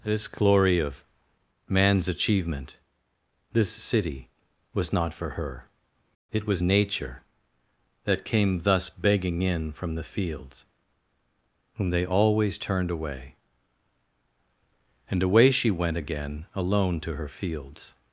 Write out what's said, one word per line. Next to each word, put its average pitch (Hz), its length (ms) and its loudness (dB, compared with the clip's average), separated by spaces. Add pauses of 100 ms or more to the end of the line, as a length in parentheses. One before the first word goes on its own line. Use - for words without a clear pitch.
This 107 240 -2
glory 98 520 4
of 71 240 -4 (640)
Man's 98 380 4
achievement, 85 720 -2 (760)
this 113 160 2
city 82 600 -4 (440)
was 90 180 -2
not 85 220 0
for 78 180 -8
her. 69 380 -8 (600)
It 104 160 -4
was 90 160 0
Nature 90 640 0 (800)
that 95 200 0
came 98 360 2
thus 92 280 2
begging 90 520 0
in 82 320 -2
from 82 220 -6
the 80 100 -6
fields, 76 600 -8 (1080)
whom 92 160 -2
they 87 160 0
always 104 520 2
turned 92 340 -2
away. 67 420 -8 (1800)
And 92 100 2
away 110 300 6
she 123 180 0
went 85 280 0
again 73 580 -6
alone 92 460 0
to 80 140 -6
her 73 120 -6
fields. 73 680 -8 (180)